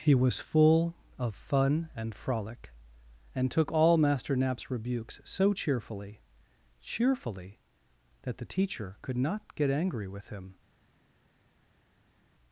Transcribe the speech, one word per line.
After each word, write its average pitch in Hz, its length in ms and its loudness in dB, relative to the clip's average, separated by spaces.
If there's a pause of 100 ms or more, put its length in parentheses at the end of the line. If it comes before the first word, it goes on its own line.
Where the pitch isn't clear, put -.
He 143 120 6
was 127 240 2
full 160 560 4 (240)
of 117 160 -4
fun 143 600 0
and 113 200 -6
frolic 113 560 -6 (640)
and 127 160 0
took 160 200 2
all 165 260 6
Master 143 380 2
Knapp's 131 360 -2
rebukes 120 520 -6
so 196 300 0
cheerfully 107 720 -4 (600)
cheerfully 107 800 -2 (640)
that 123 140 -4
the 120 80 -8
teacher 113 560 -4
could 127 160 -4
not 160 400 -2
get 139 140 2
angry 139 360 -2
with 98 220 -10
him. 95 260 -12 (2000)